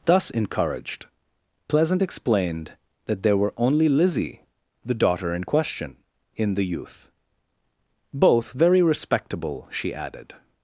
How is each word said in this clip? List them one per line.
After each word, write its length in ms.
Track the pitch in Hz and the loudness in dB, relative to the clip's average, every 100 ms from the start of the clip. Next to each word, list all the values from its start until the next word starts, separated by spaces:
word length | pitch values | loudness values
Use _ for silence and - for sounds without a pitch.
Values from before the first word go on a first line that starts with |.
Thus 240 | - 185 - | 4 2 2
encouraged, 760 | 113 107 - 82 65 - - - _ _ _ _ _ - | -2 -2 0 -2 -2 -8 -14 -16 _ _ _ _ _ -2
Pleasant 360 | 151 160 185 | 0 2 0
explained 720 | 185 - - 104 90 82 80 - _ _ - | -2 -2 0 0 0 -4 -8 -16 _ _ -6
that 160 | 98 | -2
there 160 | 107 101 | 2 2
were 160 | 101 - | 0 0
only 300 | 123 151 160 | 0 2 2
Lizzie, 540 | 143 185 143 73 55 _ _ _ _ | 2 2 0 -4 -8 _ _ _ _
the 100 | 120 | -8
daughter 420 | 113 104 87 87 87 | 0 0 0 -2 -4
in 80 | |
question, 540 | 90 147 156 - 73 64 _ _ _ - | 0 -2 -2 -8 -12 -12 _ _ _ -4
in 200 | 104 98 | -2 0
the 100 | 92 | -2
youth. 460 | 80 - - _ _ _ _ _ _ _ _ _ _ _ | -4 -8 -20 _ _ _ _ _ _ _ _ _ _ _
Both 420 | 135 180 117 - | 2 4 4 0
very 280 | 127 170 180 | 0 4 4
respectable, 840 | 170 151 - 113 _ 87 78 69 - | 4 0 0 -2 _ -6 -4 -6 -10
she 240 | - 92 | -6 -6
added. 400 | 73 71 60 57 - _ _ | -6 -10 -12 -18 -20 _ _